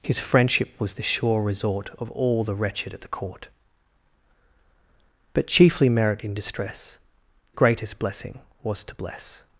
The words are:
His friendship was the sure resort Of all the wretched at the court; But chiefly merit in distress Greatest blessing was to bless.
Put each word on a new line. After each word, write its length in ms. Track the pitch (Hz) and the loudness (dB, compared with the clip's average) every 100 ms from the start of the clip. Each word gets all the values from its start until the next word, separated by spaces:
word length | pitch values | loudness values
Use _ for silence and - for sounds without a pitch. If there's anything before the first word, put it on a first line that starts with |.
His 180 | - 123 | -2 -2
friendship 600 | - 131 123 - - - | 2 4 4 2 -2 -4
was 160 | 101 | -4
the 80 | - | -2
sure 380 | - - 117 110 | -2 0 0 0
resort 500 | 104 101 107 98 101 - | 0 -2 -2 -2 -8 -12
Of 120 | 110 | -10
all 320 | - 127 117 | -2 0 0
the 120 | 110 | 0
wretched 380 | 101 104 - - | -2 -2 -4 -8
at 80 | - | -12
the 60 | - | -12
court; 420 | - 95 - - _ _ _ _ _ _ _ _ _ _ _ _ _ _ _ _ _ _ | -8 -8 -10 -20 _ _ _ _ _ _ _ _ _ _ _ _ _ _ _ _ _ _
But 120 | - - | -2 2
chiefly 420 | - 175 - 131 | 8 8 8 4
merit 340 | 117 110 101 | 4 2 0
in 120 | 107 | -6
distress 640 | 101 - - 98 - - - _ _ _ _ _ | -4 -6 -6 -8 -10 -16 -20 _ _ _ _ _
Greatest 480 | - 123 117 107 - | 2 2 4 -4 -4
blessing 420 | 104 - 98 - - _ | -4 -4 -10 -12 -20 _
was 200 | 110 101 | -6 -4
to 100 | - | -6
bless. 480 | - 92 - - - _ | -10 -10 -10 -12 -12 _